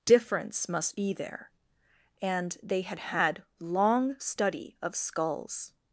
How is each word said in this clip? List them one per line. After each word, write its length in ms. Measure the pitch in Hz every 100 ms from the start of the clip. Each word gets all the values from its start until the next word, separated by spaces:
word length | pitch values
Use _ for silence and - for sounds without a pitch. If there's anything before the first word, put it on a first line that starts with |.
Difference 600 | - 233 233 185 - - -
must 300 | 170 160
be 180 | - 196
there, 380 | 190 - - - _ _ _ _ _ _ _
and 360 | 190 185 180 -
they 200 | - 190
had 180 | 180 175
had 420 | - 175 165 - - _
long 580 | 170 180 208 240 262 269
study 580 | - - 202 185 - _
of 140 | -
skulls! 800 | - - - 160 143 - - - _ _